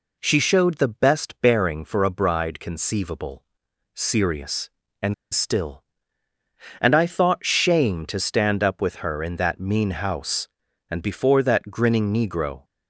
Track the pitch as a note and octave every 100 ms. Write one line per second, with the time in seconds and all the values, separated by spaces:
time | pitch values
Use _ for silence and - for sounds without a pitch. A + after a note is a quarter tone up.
0 | _ _ - D3 - F#3 F3+ D#3 B2+ G#2+
1 | C3 D3+ - - B2 A2+ F2+ D#2 D#2 G#2+
2 | G2 F#2 F#2 E2 E2 D#2 - E2 - G#2+
3 | F2 D#2 D2 C2+ _ _ _ _ _ -
4 | - A2+ F#2+ D2+ C#2+ - - _ _ _
5 | G#2 G#2 _ - - A2 D#2 C#2 _ _
6 | _ _ _ _ _ _ - - B2+ D3+
7 | E3+ - F3+ F3 - - - E3+ B2 E2+
8 | D#2 G2 - A#2 G#2+ G2+ G2 - F#2 -
9 | E2+ D2+ E2 E2+ F2 - F#2+ G#2+ G#2 E2+
10 | G2 D#2 - - - _ _ _ _ E2+
11 | G2+ - C3 C#3 B2+ A2 G#2 G2+ A#2 A2+
12 | G#2 A2 G#2+ E2+ D2 C2+ _ _